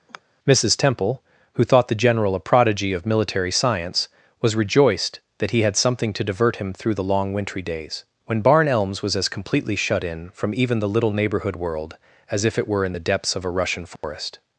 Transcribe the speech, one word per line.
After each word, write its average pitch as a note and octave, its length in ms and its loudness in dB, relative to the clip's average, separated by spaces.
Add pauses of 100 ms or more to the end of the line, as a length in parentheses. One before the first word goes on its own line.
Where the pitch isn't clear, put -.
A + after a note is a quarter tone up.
(440)
Missus B2 320 4
Temple, B2+ 460 0 (320)
who B2 100 2
thought B2+ 240 6
the B2 80 0
general A2 380 2
a F#2 60 -2
prodigy G#2 540 2
of F2 120 -6
military G#2 460 0
science, F#2 560 -2 (340)
was A2 140 0
rejoiced A2+ 640 2 (180)
that G2+ 140 -2
he A#2 100 2
had G#2 140 2
something A#2+ 380 0
to - 100 -4
divert G#2 320 0
him F#2+ 180 -6
through G#2+ 220 -2
the F#2+ 80 -4
long G2 280 0
wintry G2 300 -6
days, D#2+ 440 -8 (200)
when A2+ 160 -2
Barn D3+ 260 6
Elms G2+ 360 0
was G#2 120 -2
as F#2 140 -2
completely A2 460 -2
shut F#2+ 280 -2
in E2 280 -8
from G#2+ 240 -4
even A#2+ 240 0
the G#2 100 0
little A2 220 2
neighborhood G#2 440 0
world E2 400 -6 (360)
as G#2 120 -2
if A2 140 0
it - 100 -2
were G2+ 180 0
in F#2 80 -4
the F2+ 80 -6
depths F#2+ 360 -2
of F#2 80 -6
a F#2 60 -4
Russian F2 340 -2
forest. - 560 -12 (180)